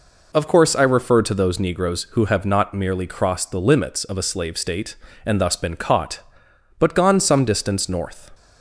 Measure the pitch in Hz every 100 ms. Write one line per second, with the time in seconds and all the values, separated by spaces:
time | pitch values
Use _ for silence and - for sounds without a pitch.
0 | _ _ _ 156 151 175 160 - 135 127
1 | - 120 110 98 92 90 92 87 90 85
2 | - - 107 101 98 101 104 98 95 92
3 | 90 - 95 90 - 95 95 147 80 -
4 | - 95 - 95 82 82 - 87 110 -
5 | - - - 104 90 - 87 82 - 117
6 | 78 - - - _ _ _ _ 165 190
7 | 185 196 - 139 120 101 - 98 - 90
8 | 78 - - - _ _